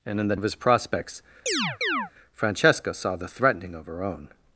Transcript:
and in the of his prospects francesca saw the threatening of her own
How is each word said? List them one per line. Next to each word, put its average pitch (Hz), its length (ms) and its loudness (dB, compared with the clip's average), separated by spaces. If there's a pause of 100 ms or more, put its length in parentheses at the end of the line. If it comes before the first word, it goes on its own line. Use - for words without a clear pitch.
and 104 140 -2
in 104 80 2
the 104 80 2
of 98 100 -2
his 104 120 -2
prospects - 640 0 (1120)
francesca 107 580 2
saw 92 240 -4
the 85 120 -8
threatening 92 460 0
of 78 120 -12
her 82 160 -6
own 76 260 -6 (280)